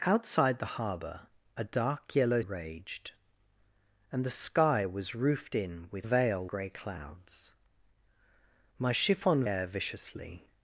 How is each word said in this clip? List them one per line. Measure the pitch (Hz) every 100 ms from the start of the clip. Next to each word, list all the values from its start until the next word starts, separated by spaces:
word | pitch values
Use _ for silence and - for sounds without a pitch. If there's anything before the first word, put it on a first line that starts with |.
Outside | 180 220 - - 135 123
the | 98 -
harbour | 110 90 80 78 - _ _
a | -
dark | 104 123 120 147 -
yellow | 143 120 120
raged, | 98 92 80 82 95 - - _ _ _ _ _ _ _ _ _ _
and | 131
the | 127 -
sky | - - 160 120
was | 95 95 95
roofed | 113 139 143 -
in | 117 92 85 85
with | 98
veil | 110 123 123 95 92
grey | 98 95
clouds; | - 104 87 71 87 92 - - _ _ _ _ _ _ _ _ _ _ _ _ _
my | 127
chiffon | 120 - 190 190 147
air | 117 95 92
viciously. | 98 - - - - 82 85 _ _